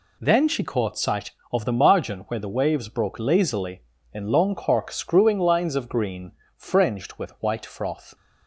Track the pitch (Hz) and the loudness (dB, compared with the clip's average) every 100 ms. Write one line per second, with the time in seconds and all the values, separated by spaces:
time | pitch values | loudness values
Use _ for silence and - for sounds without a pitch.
0 | _ _ 117 226 302 - 175 131 110 - | _ _ 2 4 2 0 -2 0 -2 -2
1 | - 104 - _ _ 120 110 120 151 196 | -2 -2 -6 _ _ -4 0 4 6 4
2 | - 98 - 117 101 113 147 151 107 - | 2 -8 -6 -6 -4 0 0 0 -4 -2
3 | 104 - 113 180 180 104 92 92 _ _ | -2 -2 2 2 2 -2 -4 -8 _ _
4 | _ 107 101 135 196 196 - 120 - - | _ -8 0 2 2 -2 0 0 0 -12
5 | - 175 226 202 175 170 175 135 117 120 | 2 4 4 2 2 2 0 -4 -2 -2
6 | 101 92 92 _ _ _ - 196 160 98 | -2 -4 -12 _ _ _ 0 2 2 0
7 | - - 92 - 107 113 - - 95 87 | -10 -10 -10 -4 -2 -2 -8 -6 -6 -6
8 | - - _ _ | -14 -20 _ _